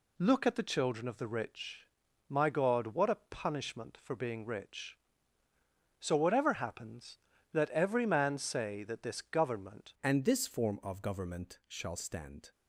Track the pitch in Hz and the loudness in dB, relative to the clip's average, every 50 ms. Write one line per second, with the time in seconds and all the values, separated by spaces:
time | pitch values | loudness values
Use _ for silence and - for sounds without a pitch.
0 | _ _ _ - 175 214 269 254 - 254 - - 214 - - 156 131 127 117 110 | _ _ _ 2 4 4 4 6 4 0 0 0 -4 0 2 2 2 2 0 -2
1 | 117 123 110 - 131 110 113 113 107 - _ - - - - - - _ _ _ | -4 -6 -4 -4 -6 -2 -2 -2 -2 -4 _ -12 -12 -10 -12 -14 -20 _ _ _
2 | _ _ _ _ _ _ 139 143 151 156 - 151 135 127 123 120 113 110 107 165 | _ _ _ _ _ _ 0 2 2 2 4 4 4 4 4 4 2 -2 2 2
3 | 196 226 214 - _ _ - - - 170 151 139 - - - 120 113 139 - - | 4 4 2 -2 _ _ -14 -4 -2 -2 -2 -2 -4 -6 -8 -10 -12 -12 -16 -20
4 | _ - 135 101 127 120 113 113 107 113 117 101 - _ - - - - - _ | _ -8 -6 -4 -4 -4 -4 -6 -6 -6 -6 -6 -6 _ -12 -12 -12 -12 -16 _
5 | _ _ _ _ _ _ _ _ _ _ _ _ _ _ _ _ _ _ _ _ | _ _ _ _ _ _ _ _ _ _ _ _ _ _ _ _ _ _ _ _
6 | - - 170 147 156 175 208 262 285 302 226 - 135 113 - - 120 110 113 123 | 0 2 2 4 4 4 4 4 4 2 0 0 -4 -6 -6 -10 -14 -14 -14 -16
7 | - - - _ _ _ _ _ _ _ - 156 151 147 - 156 175 196 220 240 | -16 -18 -20 _ _ _ _ _ _ _ 0 0 0 2 2 2 2 4 2 0
8 | 240 214 170 147 143 143 143 139 - - - 135 110 104 104 104 104 101 113 - | 2 4 4 4 4 2 0 -2 -4 -2 -2 -2 -2 -2 -4 -6 -6 -8 -8 -6
9 | - 123 101 - - _ - 160 160 131 117 101 95 98 107 - - - - _ | -6 -6 -6 -6 -10 _ 2 2 2 2 0 -6 -6 -12 -14 -16 -18 -20 -16 _
10 | - 135 139 143 135 214 269 262 - - - 131 117 107 101 95 - 98 95 98 | 0 2 2 4 4 4 2 2 0 -4 0 0 0 0 0 -2 -4 -8 -8 -4
11 | - 104 98 98 95 87 87 87 90 _ - _ _ _ - - - 90 85 - | -4 -4 -2 -2 -4 -4 -6 -8 -8 _ -12 _ _ _ -12 -8 -6 -6 -6 -6
12 | - - - 87 76 69 71 71 - - _ _ _ | -8 -8 -8 -8 -10 -10 -14 -16 -16 -20 _ _ _